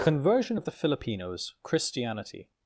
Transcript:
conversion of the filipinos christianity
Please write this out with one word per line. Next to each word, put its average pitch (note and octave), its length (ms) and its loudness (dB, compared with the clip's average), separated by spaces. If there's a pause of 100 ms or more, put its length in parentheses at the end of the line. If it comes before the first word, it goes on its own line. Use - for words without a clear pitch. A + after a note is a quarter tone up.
conversion F#3 560 4
of G#3 120 -4
the G#3 60 -4
filipinos G2 920 -2
christianity A2 880 -4 (140)